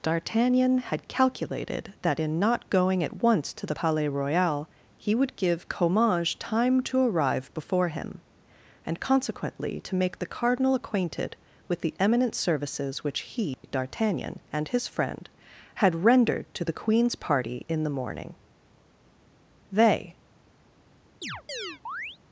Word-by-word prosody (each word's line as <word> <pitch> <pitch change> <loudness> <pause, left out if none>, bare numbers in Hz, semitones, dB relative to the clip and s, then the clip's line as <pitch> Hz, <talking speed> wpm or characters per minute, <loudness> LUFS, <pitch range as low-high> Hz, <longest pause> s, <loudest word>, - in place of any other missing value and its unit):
D'Artagnan 250 +10 +3
had 250 - -5
calculated 260 0 -1
that - - +1
in 155 +1 0
not 230 +5 +1
going 185 -1 +3
at - - -6
once 225 -11 +3
to - - -8
the 150 - -3
Palais 155 -1 0
Royal 145 +2 0 0.3
he 210 +1 0
would 265 +1 +1
give 175 -3 0
Comminges 175 -1 +2
time 250 +3 +2
to 260 0 +1
arrive 150 - +1
before 180 +3 0
him, 160 - -8 0.6
and 165 +1 -4
consequently 265 0 -1
to 190 - -7
make 185 0 0
the 180 - -4
cardinal 250 +4 +2
acquainted 190 - -3 0.3
with 175 - -2
the 165 - -2
eminent 235 +5 +3
services 145 -3 -2
which 145 -2 -1
he, 180 - -5
D'Artagnan, 160 - -2
and 150 0 -2
his 245 0 -1
friend - - -4 0.5
had 185 -3 +3
rendered 240 0 +5
to 175 - -3
the 165 - -1
queen's 230 +6 +2
party 125 -5 -1
in 160 -1 -1
the 150 - -1
morning. 130 -3 -6 1.4
They 220 +3 +4
180 Hz, 130 wpm, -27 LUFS, 155-235 Hz, 1.4 s, rendered